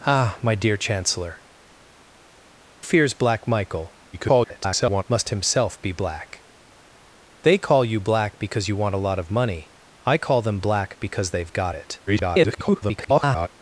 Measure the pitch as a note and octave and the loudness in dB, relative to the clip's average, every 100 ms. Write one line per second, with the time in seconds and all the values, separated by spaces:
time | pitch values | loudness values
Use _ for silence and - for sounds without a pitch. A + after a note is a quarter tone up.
0 | - C#3 A#2 - A#2 G#2+ A2 G#2 - G2+ | 2 2 0 0 -2 0 0 0 -2 -2
1 | F2+ - E2+ - - - - - - - | -2 -4 -6 -12 -20 -20 -20 -20 -20 -20
2 | - - - - - - - - - E3+ | -20 -20 -20 -20 -20 -20 -20 -18 2 4
3 | C#3+ - A#2+ A2+ - A2+ F#2+ F2 D#2+ - | 4 2 0 0 0 -2 -2 -6 -8 -16
4 | - - - B2+ A#2 - G2 F#2 A#2+ G2 | -20 -8 2 4 2 -2 -4 0 0 0
5 | - A#2+ - G#2 - C3+ G#2+ - G2 F2 | 0 -2 0 -4 0 0 0 -4 -8 -4
6 | F#2 D2+ - - - - - - - - | -4 -6 -14 -20 -20 -20 -20 -20 -20 -20
7 | - - - - D#3 F#3+ - C#3 A#2+ A2 | -20 -20 -20 0 4 4 4 4 4 0
8 | G2+ A2 G#2+ - G#2+ A2+ G2+ G2+ G#2 G2 | 2 0 0 -4 -4 -4 -2 -2 0 0
9 | G2 F#2+ E2+ A2 B2 E2+ - - - - | -2 -2 -2 -2 0 -4 -12 -20 -20 -6
10 | - D#3 - B2+ A2 G2+ G#2 G#2 G2 - | 0 0 2 0 2 -2 0 -2 -2 -8
11 | F#2+ - F#2 F2+ E2+ - F#2 D2+ - - | -8 -4 -4 -4 -4 -4 -4 -6 -12 -12
12 | - G#2 F#2 F2 D#3+ - - G3 D3 G#2+ | -2 0 2 2 2 0 -2 0 0 -4
13 | - C#3 C#3+ A#2 F2 - | 2 2 2 0 -4 -6